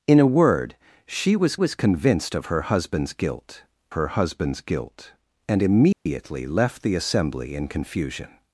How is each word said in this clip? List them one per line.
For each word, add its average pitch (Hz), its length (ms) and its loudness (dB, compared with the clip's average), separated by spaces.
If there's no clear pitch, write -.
In 147 120 8
a 143 60 8
word, 127 500 2
she - 300 0
was 185 200 0
was 185 180 -2
convinced 92 600 0
of 76 120 -6
her 80 160 -2
husband's 82 500 -4
guilt - 500 -8
her 78 160 -4
husband's 82 520 -4
guilt, - 520 -10
and 101 140 0
immediately 92 880 0
left 110 340 -2
the 101 140 -2
assembly 69 580 -4
in 71 140 -6
confusion. 71 640 -8